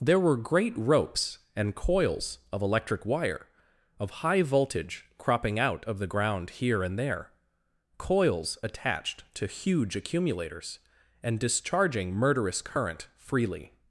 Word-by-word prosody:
There 175 +4 +7
were 165 -6 +5
great 175 - +2
ropes 145 +7 +2 0.2
and 105 -1 -1
coils - - +1
of 100 +1 -3
electric 110 +3 0
wire - - -1 0.5
of 100 - -4 0.2
high 185 +3 +5
voltage 135 -4 0
cropping 115 -3 +1
out 140 0 +1
of 110 -3 -4
the 100 - -3
ground 100 -1 -1
here 120 -5 0
and 95 +1 -3
there; 130 +1 -3 0.7
coils 190 - +2
attached - - -3
to - - -3
huge 150 - -1
accumulators, 150 - -3 0.4
and 115 -2 -1
discharging 120 - +1
murderous 125 -5 +2
current - - -4
freely. - - -3
120 Hz, 130 wpm, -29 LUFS, 105-155 Hz, 0.7 s, There